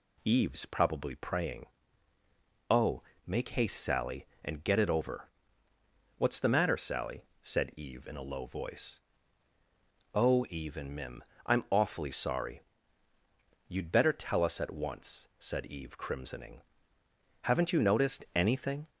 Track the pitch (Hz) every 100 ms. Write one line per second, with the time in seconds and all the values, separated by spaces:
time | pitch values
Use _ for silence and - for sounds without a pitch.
0 | _ _ 107 123 87 - - - 85 73
1 | 71 65 - 90 80 62 - _ _ _
2 | _ _ _ _ _ _ _ 117 104 71
3 | - _ - 101 - - 113 - - 65
4 | 62 67 - _ - 78 87 98 95 80
5 | 69 57 - _ _ _ _ _ _ _
6 | _ _ 127 - 123 135 175 107 - 64
7 | 58 62 _ _ - - 69 - 71 64
8 | - 73 67 67 64 - - - - -
9 | _ _ _ _ _ _ _ _ _ _
10 | _ 104 123 127 123 82 78 73 69 73
11 | 64 58 - - - 123 - 101 104 -
12 | 73 - 78 65 60 58 _ _ _ _
13 | _ _ _ _ _ _ _ 92 82 110
14 | 156 - - 98 85 - 80 78 73 -
15 | - - - _ - 73 - 71 67 -
16 | - 67 64 62 55 57 _ _ _ _
17 | _ _ _ _ - 131 170 165 101 110
18 | 135 - - 87 95 127 - 143 156 _